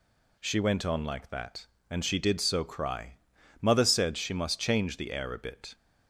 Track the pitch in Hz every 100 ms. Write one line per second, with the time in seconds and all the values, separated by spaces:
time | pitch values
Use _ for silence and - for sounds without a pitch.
0 | _ _ _ _ - 107 104 101 90 80
1 | 76 67 - 67 60 - - _ _ 87
2 | - 95 104 92 - 90 78 - 71 60
3 | 57 - _ _ - - 104 120 117 -
4 | 87 76 - 92 80 - - 113 92 -
5 | 71 69 65 60 58 - - - _ _